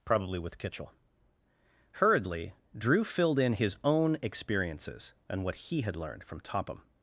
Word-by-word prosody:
"Probably 95 -5 +1
with 85 0 -9
Kitchell." - - -8 1.0
Hurriedly 85 -2 +3 0.2
Drew 125 - +4
filled 170 -8 +2
in 125 -3 +4
his 105 -3 +2
own 155 +2 +4
experiences 95 - -1
and 95 +1 -4
what 90 - -5
he 165 -3 -1
had 100 -9 -4
learned 80 -4 -8
from - - -13
Topham. - - -5
105 Hz, 145 wpm, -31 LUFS, 90-145 Hz, 1.0 s, Drew